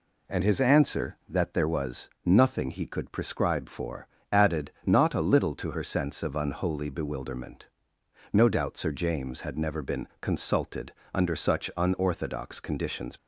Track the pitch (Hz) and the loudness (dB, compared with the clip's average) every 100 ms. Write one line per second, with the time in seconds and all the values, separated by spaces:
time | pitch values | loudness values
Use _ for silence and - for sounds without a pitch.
0 | _ _ _ 92 95 98 127 147 143 - | _ _ _ 0 2 4 6 6 4 0
1 | 64 - - 90 87 - 80 78 67 62 | -4 -8 -2 0 0 0 0 0 -2 -6
2 | - _ - 101 131 - 65 92 85 - | -12 _ 4 6 6 2 -4 -4 -6 -6
3 | - - 80 - 92 80 67 - 60 - | -6 -6 -6 -2 0 0 -4 -8 -8 -8
4 | - _ _ 101 101 80 73 _ - 110 | -16 _ _ 4 4 2 -6 _ 2 4
5 | 156 104 82 139 87 71 82 78 76 - | 4 0 4 4 2 -2 -6 -4 -4 -2
6 | 71 - 78 73 73 69 87 76 73 69 | -4 -4 -4 -2 -4 -2 -4 -2 -4 -4
7 | 76 71 65 64 64 57 - _ _ _ | -4 -4 -6 -8 -10 -16 -20 _ _ _
8 | _ _ - 101 117 90 71 - 85 71 | _ _ 0 4 4 4 -2 -2 -4 0
9 | 85 80 65 64 78 69 78 76 71 67 | -2 -2 -4 -6 -6 -2 -2 -2 -4 -6
10 | 58 _ - 85 - 87 71 - 62 _ | -6 _ -4 -2 0 -2 -2 -8 -10 _
11 | _ - 87 82 - 80 - - 90 92 | _ 0 0 0 0 0 -2 -2 0 2
12 | 92 85 71 62 62 - - 73 78 - | 0 0 -4 -6 -8 -10 -4 -2 -2 -4
13 | 64 - | -8 -10